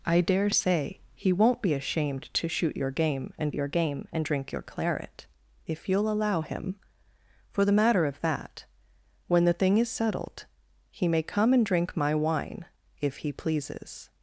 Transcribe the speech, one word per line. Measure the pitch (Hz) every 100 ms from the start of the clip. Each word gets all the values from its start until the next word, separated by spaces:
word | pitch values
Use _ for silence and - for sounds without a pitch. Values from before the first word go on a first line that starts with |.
I | - 170
dare | 175 185 202
say | - 185 170 139 - -
he | - 190
won't | 180 226 -
be | 190
ashamed | 139 - - 147 135 -
to | - 160
shoot | - 156
your | - 135
game | 135 160 135 131 -
and | 151
your | 147 143
game | 170 160 143 -
and | 156
drink | 151 143 135
your | 135
claret, | - - 165 156 - - - _ _ _ -
if | 160 -
you'll | 190 214
allow | 214 214 180
him. | 156 - - 190 _ _ _ _ _ _ _
For | -
the | 196
matter | 202 220 208 151
of | 143
that, | 160 147 - - - _ _ _ _ _ _
when | 175
the | 175
thing | 170 190 208
is | 233
settled | - 226 - - - - _ _ _ _ -
he | 175
may | 165
come | 156 202 226
and | 254 214
drink | 175 175 -
my | 147
wine | 151 156 156 - - - _ _ _
if | 143 -
he | 151
pleases. | - 165 156 - - - - - _